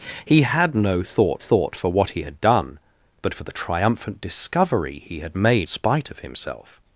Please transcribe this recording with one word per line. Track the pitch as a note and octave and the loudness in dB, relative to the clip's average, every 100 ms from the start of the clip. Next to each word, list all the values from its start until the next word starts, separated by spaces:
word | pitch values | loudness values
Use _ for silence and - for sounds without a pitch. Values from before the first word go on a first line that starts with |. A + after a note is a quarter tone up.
| - - | -14 -16
He | - D#3 | 2 4
had | C3 D#3 F3 | 4 2 2
no | A2+ G2+ F2+ | 2 2 0
thought | F#2 - F#2 - | 0 2 2 2
thought | - A2 D2+ | 2 2 2
for | - F2+ | -4 0
what | F2+ F#2+ | 2 0
he | E2+ | -2
had | D2+ C#2+ | -10 0
done, | G#2+ A#2 C2+ C#2+ _ _ _ _ | 2 2 0 -14 _ _ _ _
but | - | -8
for | - | -2
the | - | -4
triumphant | - - F2 G#2+ A2+ - - | -4 -4 2 2 0 -6 -10
discovery | - - - E3+ F#3 G#2+ C#2+ C#2+ | -6 -4 -2 0 2 0 -2 -8
he | - E2 | -10 -10
had | E2 | -6
made | F2+ A2 A#2+ E2 | 2 2 2 0
spite | - G#2+ D3 - | -2 0 0 -2
of | - | -14
himself. | C2 - - A#1+ - - _ | -10 -8 -8 -10 -16 -20 _